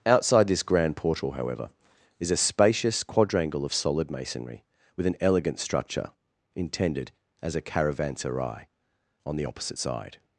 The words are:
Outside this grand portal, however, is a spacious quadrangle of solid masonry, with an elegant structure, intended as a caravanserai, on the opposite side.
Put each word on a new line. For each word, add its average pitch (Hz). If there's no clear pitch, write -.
Outside 113
this 95
grand 82
portal, 78
however, 62
is 87
a 87
spacious -
quadrangle 82
of 71
solid 76
masonry, 60
with 90
an 92
elegant 90
structure, -
intended 80
as 82
a 76
caravanserai, 67
on 76
the 76
opposite -
side. 57